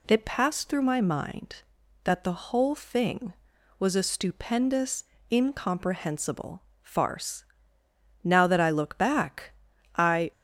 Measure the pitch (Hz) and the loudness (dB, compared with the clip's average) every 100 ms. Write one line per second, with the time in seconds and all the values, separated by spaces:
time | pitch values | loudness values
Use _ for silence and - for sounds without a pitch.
0 | - 220 - - 277 - - 285 262 254 | 4 2 2 0 0 0 -2 0 2 2
1 | 190 147 - - - - _ _ _ _ | 2 0 -4 -10 -14 -18 _ _ _ _
2 | - 180 185 175 - 240 269 294 - 240 | -2 -2 -2 -6 -4 0 2 0 -2 -2
3 | 233 - 226 - _ _ _ _ 190 190 | 0 -4 -10 -14 _ _ _ _ 0 0
4 | 185 - 180 - - 233 262 262 262 - | -2 -2 -4 -4 -4 0 2 0 -2 -6
5 | - _ _ 240 262 277 196 180 185 180 | -10 _ _ 2 2 -2 -4 -2 -2 -4
6 | 160 151 - - - 170 _ _ - - | -6 -6 -6 -6 -10 -14 _ _ -6 0
7 | 135 - - - _ _ _ _ _ _ | 0 -2 -10 -10 _ _ _ _ _ _
8 | _ _ 175 180 180 180 165 151 151 - | _ _ 2 4 6 4 4 2 -2 -2
9 | 214 294 151 - - - _ _ _ - | 0 0 -2 -8 -20 -20 _ _ _ 0
10 | 170 170 170 _ | 2 2 -2 _